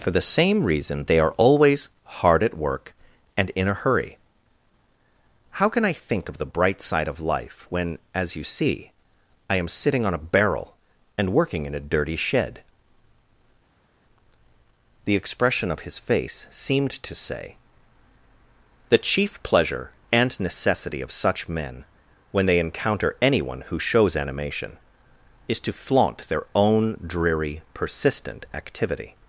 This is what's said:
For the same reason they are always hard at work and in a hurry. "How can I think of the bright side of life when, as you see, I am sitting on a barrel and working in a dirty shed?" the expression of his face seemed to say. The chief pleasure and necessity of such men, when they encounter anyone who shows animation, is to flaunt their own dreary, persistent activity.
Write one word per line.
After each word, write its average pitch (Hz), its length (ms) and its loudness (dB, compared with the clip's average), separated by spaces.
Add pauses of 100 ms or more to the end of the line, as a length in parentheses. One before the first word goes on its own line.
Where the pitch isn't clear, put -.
For 95 100 0
the 87 100 2
same 190 420 2
reason 73 420 -2
they 82 140 4
are 78 180 4
always 143 500 6 (180)
hard 85 360 4
at 107 160 0
work 71 380 -6 (420)
and 95 140 0
in 92 160 0
a 101 80 0
hurry. 117 420 0 (1300)
"How - 180 2
can 226 160 0
I 185 80 2
think - 340 -4
of - 120 -12
the 71 160 -6
bright 92 260 2
side 78 260 0
of 78 220 -6
life - 400 -6
when, 87 300 -4 (160)
as 90 200 -4
you 78 80 -8
see, - 500 -4 (540)
I 98 100 0
am 87 100 -2
sitting 135 360 0
on 95 120 0
a 78 100 -8
barrel 82 500 2 (440)
and 95 140 0
working 101 340 0
in 71 80 -6
a 73 120 -8
dirty 76 280 0
shed?" - 480 -2 (2500)
the 101 100 4
expression 123 540 0
of 78 100 -4
his - 180 -8
face - 520 -2
seemed 139 400 -2
to - 240 -10
say. - 420 -8 (1300)
The 113 100 6
chief - 440 -2
pleasure 76 500 0 (180)
and 123 300 2
necessity 85 640 -2
of 65 100 -10
such - 360 -2
men, 71 360 -8 (480)
when 98 140 2
they 90 120 4
encounter 85 640 -2
anyone 73 480 0
who 85 100 -4
shows 104 380 2
animation, 71 640 -6 (680)
is - 140 -2
to 107 140 -4
flaunt 117 540 0
their 80 260 -2
own 110 520 4
dreary, 80 560 0 (100)
persistent - 800 -4
activity. - 640 -6 (120)